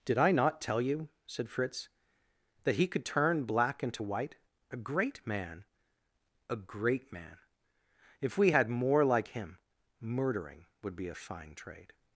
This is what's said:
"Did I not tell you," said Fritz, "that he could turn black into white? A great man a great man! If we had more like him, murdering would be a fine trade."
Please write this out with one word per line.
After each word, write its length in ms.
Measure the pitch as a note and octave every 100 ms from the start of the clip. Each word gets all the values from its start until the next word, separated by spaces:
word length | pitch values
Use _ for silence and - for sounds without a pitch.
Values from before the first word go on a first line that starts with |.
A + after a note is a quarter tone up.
"Did 120 | - A#2
I 140 | E3
not 300 | D#3+ B2+ -
tell 200 | - A2+
you," 280 | B2+ D3+ D#3 _
said 240 | - - A#2
Fritz, 400 | - B2+ - - _ _ _ _ _ _ _
"that 120 | -
he 120 | G2 F2
could 180 | -
turn 380 | - D3 D3+ E3
black 380 | A2+ A2 B2 -
into 200 | B2 -
white? 340 | G#2 G#2 C#3 - _ _ _
A 60 | B2+
great 480 | G#2+ D3+ B3+ - -
man 400 | G#2 F2 E2 - _ _ _ _ _ _ _ -
a 60 | A2+
great 560 | F#2 G#2 A2+ C3 -
man! 260 | F2 D#2+ E2 _ _ _ _ _ _ _ _
If 180 | C3+ -
we 140 | G3
had 200 | D3+ A2+
more 340 | A#2+ B2+ D3
like 260 | C#3 A#2 G#2
him, 300 | A#2+ F2+ F2 _ _ _ _
murdering 680 | A2+ B2 C3+ G#2 D#2 C#2+ E2+ _
would 140 | G2+
be 140 | F2 F2+
a 60 |
fine 400 | D#2+ - F2 D#2
trade." 380 | D2+ - E2 - _ _